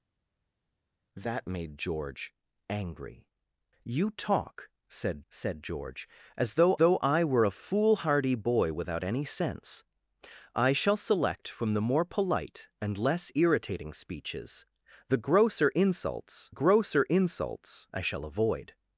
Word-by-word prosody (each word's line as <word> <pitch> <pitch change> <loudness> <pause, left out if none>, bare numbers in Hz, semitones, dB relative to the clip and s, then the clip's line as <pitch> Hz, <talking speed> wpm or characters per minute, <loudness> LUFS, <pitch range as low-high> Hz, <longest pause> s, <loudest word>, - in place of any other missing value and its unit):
That - - -5
made 85 -4 -7
George 70 -3 -5 0.4
angry. 100 -6 -8 0.6
"You 160 - -1
talk," 205 -2 -2 0.2
said 75 - -3
said 75 - -5
George, - - -8 0.3
"as 115 -3 -1
though 175 +3 +6
though 170 +4 +6
I 160 +5 +3
were 125 -7 +4
a 100 -1 0
foolhardy 165 -11 +2
boy 115 -8 +1
without 85 +2 -4
any 120 +10 -2
sense. - - -3 0.7
I 130 +3 +4
shall 205 +8 +3
select 210 -4 0
from 110 -2 -3
the 105 - +1
more 135 +10 +2
polite 195 0 -2
and 105 -1 -3
less 160 +10 0
irritating 95 - +1
speeches; - - -7 0.4
the 135 - +4
grosser 165 - +5
insults 185 +2 0
grosser 180 -1 +4
insults 180 +1 -1
I - - -4
shall 75 - -2
avoid." 110 +9 -2
135 Hz, 125 wpm, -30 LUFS, -, 0.7 s, though